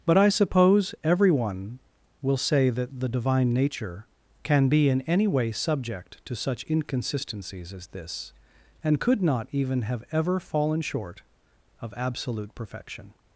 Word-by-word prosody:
But 165 0 +5
I 200 +1 +8
suppose 195 0 +4
every 180 +4 +5
one 110 - -3 0.4
will 135 0 +1
say 135 0 +3
that 125 +1 -4
the 130 - -1
Divine 125 0 +1
Nature 120 -7 -2 0.4
can 140 -3 +4
be 150 0 +5
in 130 0 +2
any 180 +8 +2
way 125 - +1
subject 115 - -4
to 125 - -6
such 125 +2 -4
inconsistencies 125 - -4
as 90 -1 -12
this, 85 -2 -9 0.5
and 150 -2 +2
could 245 -5 +2
not 130 -9 0
even 130 -3 -1
have 120 +1 -4
ever 175 +4 +1
fallen 155 -1 -1
short 90 - -6 0.6
of 115 -3 -9
absolute 120 -4 -5
perfection. 115 -4 -12
130 Hz, 150 wpm, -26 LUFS, 115-155 Hz, 0.6 s, I